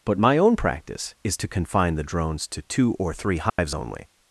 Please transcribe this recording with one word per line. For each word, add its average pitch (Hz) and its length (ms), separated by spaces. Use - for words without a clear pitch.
But 104 140
my 127 220
own 220 160
practice - 580
is 98 120
to - 120
confine 87 460
the 76 100
drones 80 440
to - 120
two 120 320
or 82 200
three 95 240
hives 80 380
only. 60 340